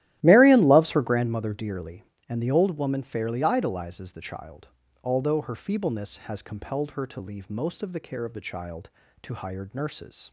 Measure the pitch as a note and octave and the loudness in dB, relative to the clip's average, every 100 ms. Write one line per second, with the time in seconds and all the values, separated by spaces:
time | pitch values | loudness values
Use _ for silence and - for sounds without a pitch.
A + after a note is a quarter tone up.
0 | _ _ D#3 A3 C#4 B3+ D3+ D3 D#3+ D3 | _ _ 8 10 10 8 8 8 6 -2
1 | A#2 A#2+ A#2+ A2+ G#2+ G2+ A2 F#2 E2 F2 | 0 0 0 -2 -4 -6 -6 -6 -8 -14
2 | _ _ _ A#2+ A#2+ D3 F#3+ D3+ C#3 C3+ | _ _ _ -4 2 2 2 0 -2 -4
3 | B2+ A2+ A2+ A#2+ D3+ B3+ D#3 F2+ F2 F2 | -4 -4 -4 0 0 0 -2 -4 -8 -10
4 | F#2 E2 - - D2+ D2+ - _ _ _ | -14 -12 -12 -12 -14 -18 -20 _ _ _
5 | B2+ C3 C#3+ D3+ - A2+ - G#3+ F#3+ A2 | -2 0 0 -2 -2 -10 -4 -4 -2 -4
6 | G#2 - - G#2 - G#2 - C3+ D3 - | -6 -10 -8 -10 -8 -12 -6 -6 -4 -6
7 | C3 - F#2+ G2+ F#2+ G#2 D#3 - G3 F3 | -8 -10 -12 -12 -10 -6 -6 -6 -10 -10
8 | - B2 A#2 A2+ - F2+ F2 E2 - _ | -10 -8 -8 -10 -10 -10 -10 -12 -14 _
9 | _ _ - A#2+ F#2+ F#2+ G2 B2 D3 - | _ _ -12 -10 -8 -8 -10 -8 -8 -8
10 | - - - | -14 -14 -14